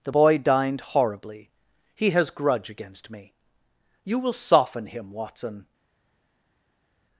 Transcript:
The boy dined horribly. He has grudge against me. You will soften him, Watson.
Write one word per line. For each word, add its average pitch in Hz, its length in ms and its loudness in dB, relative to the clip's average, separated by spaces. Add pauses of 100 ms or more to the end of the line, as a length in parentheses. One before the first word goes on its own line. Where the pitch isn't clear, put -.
The 139 80 -8
boy 151 300 6
dined 135 440 0
horribly. 107 680 -4 (440)
He 214 160 0
has 165 180 2
grudge 131 400 -2
against 101 400 -14
me. 104 240 -18 (680)
You 220 160 -4
will 254 140 -2
soften 127 540 2
him, 101 240 -14
Watson. 104 560 -10 (1500)